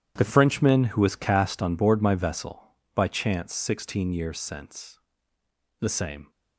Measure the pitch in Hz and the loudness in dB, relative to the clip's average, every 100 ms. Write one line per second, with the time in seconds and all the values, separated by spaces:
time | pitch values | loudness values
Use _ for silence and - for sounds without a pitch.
0 | _ - 98 143 139 - 143 135 123 - | _ -4 2 4 4 4 4 4 2 2
1 | 98 - - 98 98 - 90 85 104 110 | 2 2 0 2 2 -2 -4 2 2 4
2 | 104 95 87 - - - _ _ _ - | 2 2 0 -4 -10 -14 _ _ _ -2
3 | 92 - 110 90 - - - 107 - 104 | -2 0 -2 -2 -6 -8 -4 -6 -4 -4
4 | 90 87 80 78 - 76 - - - - | -2 -2 -4 -6 -10 -12 -14 -18 -18 -20
5 | _ _ _ _ _ _ _ _ 110 - | _ _ _ _ _ _ _ _ -4 -2
6 | 82 73 73 _ _ | -6 -8 -16 _ _